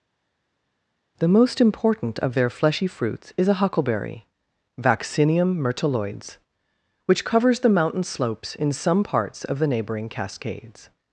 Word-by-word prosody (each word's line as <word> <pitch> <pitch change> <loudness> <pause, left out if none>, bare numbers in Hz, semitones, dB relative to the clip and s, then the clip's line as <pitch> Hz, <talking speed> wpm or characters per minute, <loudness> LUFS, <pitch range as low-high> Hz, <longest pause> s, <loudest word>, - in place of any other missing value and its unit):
The 165 - +2
most 240 +6 +5
important 215 - +1
of 135 -4 -2
their 125 -2 +2
fleshy 155 +7 +1
fruits 185 - -6
is 185 +2 +3
a 205 - +5
huckleberry, 120 - -2 0.5
Vaccinium 175 +5 +2
myrtilloides, 125 -6 -3 0.7
which 185 -1 +3
covers 245 +1 +3
the 240 -3 +5
mountain 175 0 +2
slopes 120 - -5
in 150 -1 -1
some 170 +8 +1
parts - - -3
of 140 +1 -4
the 155 - +2
neighboring 110 -3 -3
Cascades. - - -10
160 Hz, 130 wpm, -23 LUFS, 125-195 Hz, 0.7 s, most